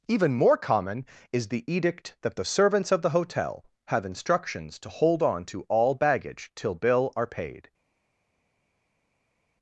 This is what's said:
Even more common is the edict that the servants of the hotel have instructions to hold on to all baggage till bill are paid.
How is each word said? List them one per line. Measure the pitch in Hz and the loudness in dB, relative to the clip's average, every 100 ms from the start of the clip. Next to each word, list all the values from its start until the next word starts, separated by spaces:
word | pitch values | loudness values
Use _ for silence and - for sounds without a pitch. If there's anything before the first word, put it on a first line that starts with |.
| - | -2
Even | 220 165 | 2 2
more | 123 190 294 | 6 4 4
common | - 107 92 113 - - _ | 4 0 2 -8 -10 -20 _
is | 123 107 | -4 -2
the | 120 - | -6 -2
edict | 175 170 175 - _ | 0 0 -2 -18 _
that | 117 - | -6 -4
the | |
servants | 92 - 202 202 185 | -2 4 4 4 2
of | 185 | 0
the | 170 | 2
hotel | 170 175 131 73 50 _ _ - | 0 0 -4 -4 -8 _ _ -4
have | 123 95 | -2 -2
instructions | 90 - 175 - 92 78 - | -8 0 0 -2 -10 -12 -14
to | 107 | -16
hold | - 160 165 | 2 2 4
on | 147 87 | 0 -2
to | 90 98 - | -8 -12 -2
all | 110 123 | 2 2
baggage | 135 147 123 73 65 - | 2 0 0 -4 -14 -18
till | - 113 | -8 -6
bill | 85 117 123 131 - | -2 2 2 0 -2
are | 117 | -6
paid. | - 80 64 - _ _ _ _ _ _ _ _ _ _ _ _ _ _ _ _ _ _ _ | -6 -10 -12 -20 _ _ _ _ _ _ _ _ _ _ _ _ _ _ _ _ _ _ _